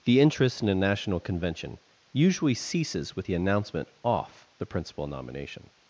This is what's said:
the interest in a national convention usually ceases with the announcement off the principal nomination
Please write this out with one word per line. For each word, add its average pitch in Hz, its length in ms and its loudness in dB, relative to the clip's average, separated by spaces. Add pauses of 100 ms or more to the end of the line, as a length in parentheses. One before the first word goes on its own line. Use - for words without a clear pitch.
the 123 160 6
interest 139 440 4
in 107 60 2
a 98 60 2
national 98 440 0
convention 85 600 -6 (320)
usually 156 440 2
ceases - 600 -6
with 95 120 -6
the 95 100 -2
announcement 92 540 0 (160)
off - 440 -2 (100)
the - 80 -6
principal 82 420 -6
nomination 67 640 -12 (200)